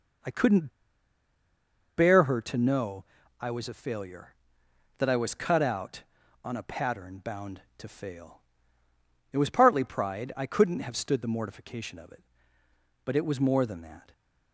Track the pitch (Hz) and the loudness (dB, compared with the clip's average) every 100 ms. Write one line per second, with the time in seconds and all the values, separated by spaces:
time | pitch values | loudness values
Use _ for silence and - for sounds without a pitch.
0 | _ _ - - 247 202 151 _ _ _ | _ _ -10 0 4 4 2 _ _ _
1 | _ _ _ _ _ _ _ _ _ - | _ _ _ _ _ _ _ _ _ 2
2 | 170 190 135 123 - 123 120 135 110 98 | 6 8 6 0 -2 0 2 2 -2 -8
3 | - _ _ _ 123 120 117 110 131 107 | -16 _ _ _ -8 -6 -8 -10 -8 -8
4 | 95 90 85 _ _ _ _ _ _ _ | -8 -14 -20 _ _ _ _ _ _ _
5 | 131 123 117 - - 165 139 101 95 - | 0 0 -2 -6 0 2 2 -2 -8 -16
6 | _ _ _ _ 120 120 - - 131 110 | _ _ _ _ -10 -10 -8 -6 -4 -4
7 | 90 98 113 101 101 92 _ - 107 - | -10 -12 -10 -10 -10 -14 _ -18 -18 -12
8 | 101 85 82 - _ _ _ _ _ _ | -14 -14 -20 -20 _ _ _ _ _ _
9 | _ _ _ 139 143 - 254 151 123 - | _ _ _ -2 0 8 8 6 -2 -2
10 | 98 98 123 - 135 - 196 175 123 117 | -2 -4 -8 -8 -6 4 4 4 -6 -8
11 | - 135 117 113 107 - - 117 - 85 | -2 -2 0 -4 -6 -10 -14 -12 -12 -14
12 | 80 - _ _ _ _ _ _ _ _ | -18 -20 _ _ _ _ _ _ _ _
13 | - 135 156 135 135 135 120 87 82 80 | -4 -2 -2 0 2 2 0 -4 -14 -20
14 | - _ _ _ _ | -20 _ _ _ _